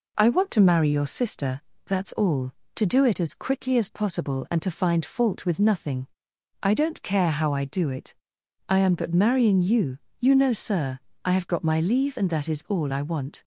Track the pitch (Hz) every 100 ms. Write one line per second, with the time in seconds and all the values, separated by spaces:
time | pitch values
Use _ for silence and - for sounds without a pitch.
0 | _ - 220 285 392 - 185 170 151 147
1 | 143 - 240 - 135 131 _ - - 190
2 | 196 - 196 139 127 _ - - 190 262
3 | 269 185 165 - - 269 254 254 208 -
4 | 208 - 143 135 - 165 190 - 180 170
5 | - - 233 - 180 165 208 202 151 131
6 | 131 _ _ _ _ _ 196 208 311 -
7 | - 196 175 147 156 139 139 190 156 131
8 | - _ _ _ _ _ - 190 190 175
9 | 170 170 214 262 226 190 175 233 143 131
10 | _ _ 247 269 269 233 - 190 135 135
11 | - - - 185 175 175 160 160 170 254
12 | 277 - 190 160 147 151 - 190 147 139
13 | 147 160 135 -